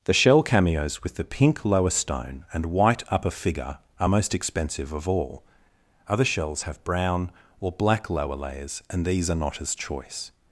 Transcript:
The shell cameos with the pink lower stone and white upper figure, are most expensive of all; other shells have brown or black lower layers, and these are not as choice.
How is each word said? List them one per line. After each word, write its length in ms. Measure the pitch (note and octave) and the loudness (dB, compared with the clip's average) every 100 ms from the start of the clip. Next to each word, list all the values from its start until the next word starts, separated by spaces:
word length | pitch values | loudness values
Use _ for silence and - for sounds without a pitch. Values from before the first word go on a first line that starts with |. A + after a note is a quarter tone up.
The 80 | - | 2
shell 280 | - B2+ C3 | 4 8 6
cameos 640 | - A2 F2+ D#2+ D2+ - | 6 4 4 2 -2 -4
with 120 | - | -8
the 80 | - | -6
pink 400 | - - C#3+ D3+ | -8 4 4 4
lower 280 | G#2+ F#2+ F#2 | 2 2 2
stone 540 | - - C2+ B1 C2+ - | 0 -2 -6 -6 -12 -8
and 140 | E2 | -6
white 380 | E2 F2+ G#2+ A#2 - | -2 4 4 4 -2
upper 200 | F#2+ F2+ | -2 -2
figure, 480 | - G2 D#2 B1+ C#2+ _ _ | -2 -4 -2 -8 -12 _ _
are 100 | F2+ | 2
most 260 | G2+ - | 2 2
expensive 600 | - - - D#2 - C#2 | -2 -2 -4 -4 -4 -6
of 160 | D2+ E2+ | -4 -2
all; 340 | F#2 C2+ C2+ _ _ _ _ _ _ - | -2 -2 -10 _ _ _ _ _ _ -4
other 160 | G#2 | 0
shells 400 | C3 - D#2 D2+ | 0 0 -4 -6
have 220 | F2 D2 | -8 -8
brown 480 | - F2+ F2+ F2+ F2+ - _ _ | -4 0 0 0 -4 -10 _ _
or 120 | F#2+ | -6
black 360 | - G#2 G#2+ - | 0 0 0 0
lower 280 | E2 D2 C#2 | -4 -4 -6
layers, 480 | C#2 C2+ C#2+ - _ | -8 -8 -10 -12 _
and 140 | F2+ F2 | -2 0
these 220 | F#2 E2+ | 0 0
are 80 | E2 | 0
not 240 | D2+ - | -2 -4
as 140 | D2 | -8
choice. 560 | - - C#2 - - - _ _ | -6 -6 -8 -10 -14 -14 _ _